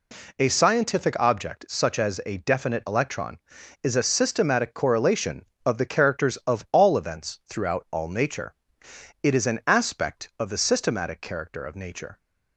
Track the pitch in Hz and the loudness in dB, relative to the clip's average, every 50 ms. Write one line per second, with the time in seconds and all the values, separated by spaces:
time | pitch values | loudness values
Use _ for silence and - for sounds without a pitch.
0 | _ _ - - - - _ - 139 131 - - 170 185 220 240 220 - - 175 | _ _ -20 -20 -20 -20 _ 2 2 2 4 6 6 6 6 4 0 0 0 0
1 | - 160 135 - 120 120 120 95 - 82 - _ - - - - - 123 - - | 0 0 0 4 2 2 2 2 -4 -10 -10 _ -14 -10 -2 0 0 0 2 0
2 | 110 104 95 - - 107 101 92 - - 131 131 - 131 117 113 - 95 104 117 | 0 0 -2 -4 -8 -8 -8 -4 0 0 0 2 2 -4 -4 -4 -4 -2 0 0
3 | 143 - - - 73 58 - - _ _ - - - - - _ - 135 117 127 | 0 -2 -4 -8 -8 -8 -10 -16 _ _ -20 -20 -20 -20 -16 _ -4 0 0 0
4 | - - - - 254 254 - - 202 147 131 120 120 - _ - - 131 117 113 | 0 0 0 0 0 0 2 0 2 2 2 0 0 -2 _ -2 0 2 2 4
5 | 120 170 220 - - 90 71 67 - _ _ _ _ 131 117 113 127 - - 165 | 2 2 0 0 -2 -6 -6 -8 -14 _ _ _ _ -2 0 0 -2 -2 2 4
6 | 143 139 131 - 147 131 117 - _ - 123 107 - _ - 160 196 202 156 110 | 4 4 4 2 -2 -2 -2 -2 _ -2 -2 -2 -2 _ 4 6 6 6 4 2
7 | 78 - 80 82 - - - _ _ _ - - 101 87 87 87 - _ - 82 | -2 -4 -10 -10 -12 -14 -14 _ _ _ -8 -4 -2 -2 -2 -4 -4 _ -6 -6
8 | 80 82 90 110 139 143 - - 64 53 _ _ _ _ _ _ _ - - - | -6 -4 -2 -2 -2 -2 -4 -10 -10 -12 _ _ _ _ _ _ _ -20 -20 -20
9 | - - _ _ - 143 135 127 104 123 113 110 _ 147 190 233 233 - - - | -20 -20 _ _ 0 2 2 2 0 0 -2 0 _ 2 2 2 2 -2 -4 -4
10 | 82 76 - _ - - _ - 113 95 104 95 - - 247 247 - 160 123 98 | -6 -6 -6 _ -20 -20 _ -6 -6 -4 -2 -4 0 0 0 0 0 -2 -2 -2
11 | 87 80 82 _ - - 95 82 78 - - 80 67 78 80 98 95 90 82 - | -4 -6 -8 _ -10 -8 -8 -8 -8 -10 -10 -10 -10 -10 -10 -10 -12 -10 -10 -12
12 | - - - _ _ _ _ _ _ _ _ | -14 -14 -16 _ _ _ _ _ _ _ _